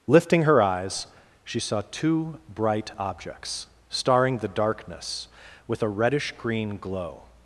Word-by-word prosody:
Lifting 170 +1 +7
her 155 0 +8
eyes 90 -1 0 0.4
she 120 - -4
saw 110 -2 -1
two 160 -1 0
bright 110 +1 -1
objects 95 -1 -6 0.2
starring 130 0 +4
the 110 -1 -3
darkness 105 +3 -3 0.4
with - - -2
a 110 - +2
reddish 120 +8 +1
green 110 -3 -3
glow. 95 -1 -8
110 Hz, 130 wpm, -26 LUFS, 100-140 Hz, 0.4 s, her